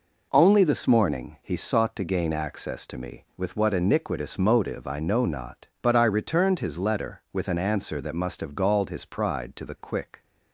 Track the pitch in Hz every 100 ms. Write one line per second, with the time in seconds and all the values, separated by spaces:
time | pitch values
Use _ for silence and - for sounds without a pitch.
0 | _ _ _ 135 180 208 165 127 - 117
1 | 92 67 64 73 - 90 - 120 113 -
2 | 87 92 82 78 73 - - 64 - 65
3 | 62 60 _ - 90 107 107 95 90 -
4 | - 82 73 - 95 117 73 62 67 71
5 | 82 113 110 71 60 - - _ 120 120
6 | 117 101 - 165 190 185 95 76 101 101
7 | 65 - _ 98 90 87 98 107 - 73
8 | 71 82 90 - 78 73 95 104 98 82
9 | - - 104 69 62 - - 71 - 101
10 | - - _ _ _